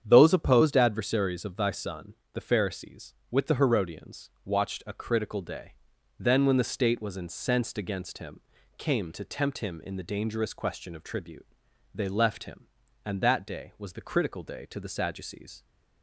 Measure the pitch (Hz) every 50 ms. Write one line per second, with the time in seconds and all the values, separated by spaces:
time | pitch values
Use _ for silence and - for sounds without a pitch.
0 | _ 104 117 127 147 160 185 165 - 147 131 120 139 147 - 131 123 117 107 110
1 | 107 - - 107 98 95 90 85 - 101 92 - 104 101 95 - - 95 80 78
2 | 80 - - _ _ _ _ 101 - - 123 110 104 92 - - - - - -
3 | - - _ _ _ _ 120 135 - - 147 120 139 123 113 107 95 85 80 78
4 | 80 - - - - - _ _ _ 90 98 98 101 - - - - 107 101 -
5 | - - 120 110 107 - - 101 85 - 82 65 - - - _ _ _ _ _
6 | _ _ _ - 98 120 127 135 139 139 131 127 117 - - - 127 117 117 -
7 | 107 104 90 95 87 87 - - - - 123 123 117 - - 107 95 85 98 92
8 | 92 - - - 82 76 76 - _ _ _ _ _ _ _ - - 160 139 113
9 | 92 85 - - 101 _ - - 143 143 - - 117 95 85 - - - 98 92
10 | 87 - 104 101 107 113 107 110 110 - - - - 95 - - - 90 85 80
11 | _ - - 107 85 85 78 71 - _ _ _ _ _ _ _ _ _ - -
12 | 101 95 95 107 117 110 - - - - 67 - - _ _ _ _ _ _ _
13 | _ 107 101 98 104 120 127 - 101 - 95 76 67 92 - - 104 92 - 92
14 | - - - 170 165 - - 95 80 - 71 62 65 _ - 107 92 95 - -
15 | 92 85 82 - 92 - - - - - - - _ _ _ _ _ _ _ _